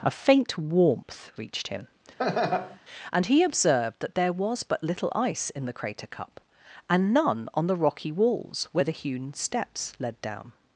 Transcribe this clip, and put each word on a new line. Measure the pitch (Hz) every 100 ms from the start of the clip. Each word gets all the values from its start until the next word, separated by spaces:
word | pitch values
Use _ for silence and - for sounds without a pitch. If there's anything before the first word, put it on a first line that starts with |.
A | 135
faint | - - 277 240 -
warmth | 151 175 175 117 - - -
reached | - 110 - -
him, | 101 113 _ - - - 226 175 180 - - - - -
and | 180 185
he | 285
observed | 359 - 175 131 113 -
that | - -
there | 180
was | 180 202 240
but | - -
little | 160 175 180
ice | - 240 - -
in | - 123
the |
crater | - 110 107 -
cup, | - 95 - _ _ - - -
and | 180 190
none | 254 320 113 113
on | - 170
the | 185
rocky | 151 - 156
walls | 160 233 208 - - -
where | 180 175
the | 156
hewn | 147 127 135
steps | - - 240 - - - -
led | 120 113
down. | 110 104 113 _ _